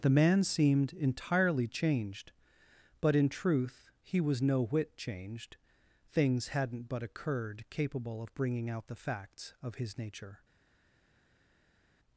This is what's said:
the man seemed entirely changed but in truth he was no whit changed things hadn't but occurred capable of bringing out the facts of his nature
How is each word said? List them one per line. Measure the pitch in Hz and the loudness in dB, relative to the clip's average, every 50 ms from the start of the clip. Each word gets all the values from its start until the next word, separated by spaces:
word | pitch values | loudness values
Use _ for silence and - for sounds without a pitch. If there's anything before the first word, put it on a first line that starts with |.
the | - 135 | 4 6
man | 131 143 156 165 185 196 185 | 6 6 6 6 6 4 2
seemed | - - - 151 143 139 139 139 127 - | 0 2 4 4 6 6 4 2 0 -2
entirely | - 156 131 127 - - - 180 185 190 180 160 127 120 | 0 0 0 0 -2 -4 0 2 4 4 4 2 0 0
changed | 113 - - - 160 147 123 107 101 98 - - - _ _ _ _ _ _ _ _ - - _ _ _ _ | -2 -2 0 0 2 2 0 -2 -4 -8 -10 -14 -18 _ _ _ _ _ _ _ _ -20 -20 _ _ _ _
but | - 143 143 | 2 4 4
in | 147 143 143 | 6 4 4
truth | - - - 185 160 131 127 127 - - - - _ _ | 0 0 0 2 2 2 2 -2 -6 -16 -20 -20 _ _
he | _ - - 180 | _ -2 0 0
was | 160 147 143 117 | 2 2 2 2
no | 131 135 135 131 123 | 2 2 2 2 0
whit | 104 135 156 - - _ | 2 0 0 0 -2 _
changed | - - 127 101 92 92 98 113 117 - _ - _ _ _ _ _ _ _ _ _ _ _ | -10 -8 -8 -8 -8 -8 -10 -10 -12 -12 _ -20 _ _ _ _ _ _ _ _ _ _ _
things | - 165 147 131 127 123 - - | 0 2 2 4 2 0 -2 -2
hadn't | - 147 135 120 120 120 123 117 | -2 -4 -2 -2 -4 -10 -8 -6
but | 131 120 117 | -6 -6 -6
occurred | - _ - - 156 139 123 113 107 104 107 - _ | -8 _ -8 -6 -4 -4 -4 -4 -6 -10 -12 -14 _
capable | - - 151 139 - 131 117 117 113 110 | -4 -4 -4 -2 -4 -6 -6 -6 -8 -8
of | 117 117 _ | -10 -10 _
bringing | - 135 127 123 117 117 117 | -4 -2 -2 0 -2 -4 -4
out | 113 113 - | -6 -6 -8
the | - 120 | -10 -14
facts | - - 147 120 101 98 - _ - - - - _ | -10 -8 -8 -8 -8 -10 -16 _ -18 -18 -18 -16 _
of | - 123 - | -10 -10 -6
his | - 123 110 - | -6 -8 -8 -6
nature | - 113 107 - - 104 101 101 - _ _ _ _ _ _ _ _ _ _ _ _ _ _ _ _ _ _ _ _ _ _ _ _ _ _ _ _ _ _ _ _ _ _ _ | -8 -10 -10 -10 -14 -16 -16 -18 -20 _ _ _ _ _ _ _ _ _ _ _ _ _ _ _ _ _ _ _ _ _ _ _ _ _ _ _ _ _ _ _ _ _ _ _